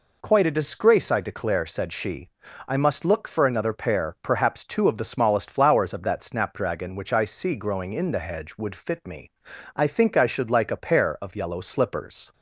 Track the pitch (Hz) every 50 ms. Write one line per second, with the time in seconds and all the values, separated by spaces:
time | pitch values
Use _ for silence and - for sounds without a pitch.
0 | _ _ _ _ - - 214 208 180 160 143 156 147 - - _ - 220 233 180
1 | - - 123 107 87 104 - - - 110 101 90 80 - - - 95 87 - -
2 | - 104 85 65 69 _ _ _ _ - - - - - 135 139 143 147 139 -
3 | - 170 208 - - - - 160 147 131 123 113 104 113 104 - - 123 107 95
4 | 82 80 85 _ - - 127 104 127 120 - - - - - - 214 170 117 107
5 | 110 - - - 120 107 104 101 - - - - 135 151 139 113 98 - - 90
6 | - 98 87 - - - - 117 104 - _ - 101 87 87 - 90 92 92 98
7 | 95 - - 110 110 - - - - 185 156 107 98 104 98 95 92 92 107 143
8 | 185 180 117 90 78 87 85 80 78 - - - 107 104 95 - - - 165 -
9 | _ 92 82 73 - _ _ _ _ - - - - - - - 151 143 - -
10 | 226 220 - 156 127 117 - - 127 107 120 117 107 - 110 - - - 165 147
11 | 101 82 73 - - 92 - 104 92 85 87 90 90 - - 139 123 101 - 80
12 | - - - - - - _ _